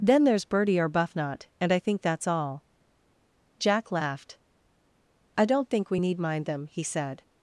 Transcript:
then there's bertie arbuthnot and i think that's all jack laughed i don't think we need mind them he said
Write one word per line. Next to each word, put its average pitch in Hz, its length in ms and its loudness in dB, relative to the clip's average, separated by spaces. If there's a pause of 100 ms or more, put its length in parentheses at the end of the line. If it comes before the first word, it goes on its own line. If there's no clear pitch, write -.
then 262 200 6
there's 233 220 4
bertie 202 340 0
arbuthnot 160 680 -2 (120)
and 180 120 0
i 180 60 4
think 202 240 -2
that's 165 240 -4
all 151 400 -4 (920)
jack 214 320 0
laughed 151 480 -6 (960)
i 214 80 4
don't 254 240 0
think 208 220 -2
we 185 100 0
need 180 220 -2
mind 156 240 -2
them 147 220 -6
he 156 180 -8
said 139 400 -6 (180)